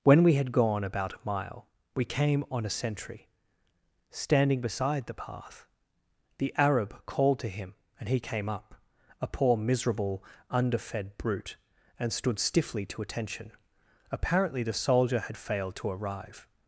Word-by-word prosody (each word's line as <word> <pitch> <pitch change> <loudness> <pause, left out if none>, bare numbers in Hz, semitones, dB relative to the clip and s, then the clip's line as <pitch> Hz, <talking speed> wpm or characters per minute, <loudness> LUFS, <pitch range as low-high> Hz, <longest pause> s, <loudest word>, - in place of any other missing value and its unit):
When 145 +4 +11
we 170 -1 +9
had 140 -3 +1
gone 110 -5 +3
about 95 0 -3
a - - -14
mile 100 -2 -5 0.3
we 125 - +1
came 145 +2 +2
on 120 -4 -3
a 105 - -3
sentry 110 0 -5 0.8
standing 140 -2 +3
beside 130 +3 -1
the - - -9
path. - - -13 0.7
The 135 0 0
Arab 140 -8 +3
called 140 0 +3
to 115 - -4
him 95 -1 -9 0.2
and - - -8
he 130 -1 +2
came 110 -2 -4
up, 105 -3 -7 0.4
a - - -1
poor 125 -3 +3
miserable 110 -4 0 0.3
underfed 115 -5 -1
brute, - - -4 0.4
and 120 -2 -2
stood 120 -6 0
stiffly 115 -11 +1
to 110 - -7
attention. 110 +1 -6 0.6
Apparently 170 -7 +1
the 110 -3 -1
soldier 125 -2 +4
had 110 - -7
failed 100 -4 -3
to - - -4
arrive 100 0 -7
120 Hz, 150 wpm, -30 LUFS, 105-135 Hz, 0.8 s, When